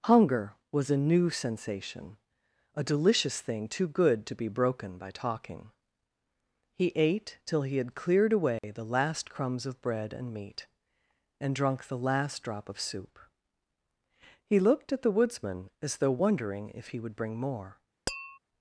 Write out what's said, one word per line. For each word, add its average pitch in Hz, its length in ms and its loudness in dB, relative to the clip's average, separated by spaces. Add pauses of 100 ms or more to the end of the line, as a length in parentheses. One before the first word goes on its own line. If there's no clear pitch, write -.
Hunger 131 500 6 (160)
was 143 180 0
a 143 80 4
new 165 320 4
sensation, 107 880 -6 (560)
a 147 100 -4
delicious 151 560 2
thing, 110 280 -4
too 185 200 -2
good 143 380 2
to - 100 -8
be 113 120 -4
broken 110 500 -2
by 92 140 -12
talking. 113 580 -8 (1040)
He 180 220 2
ate 160 500 0
till 156 160 0
he 135 160 -2
had 127 160 -2
cleared 202 400 2
away 120 380 0
the 113 120 -10
last 131 460 0
crumbs 127 380 -4
of 131 120 -8
bread 110 320 -4
and 123 220 -8
meat 101 320 -12 (760)
and 139 160 -2
drunk 135 320 0
the 127 120 -6
last 135 420 -2
drop 104 260 -8
of 101 120 -12
soup. - 400 -8 (1200)
He 208 160 4
looked 226 320 2
at 269 120 -2
the 226 80 4
woodsman 104 580 0 (140)
as 113 140 -6
though 135 140 2
wondering 123 600 0
if - 160 -14
he 120 120 -8
would 110 160 -8
bring 110 220 -4
more. 117 440 -8 (800)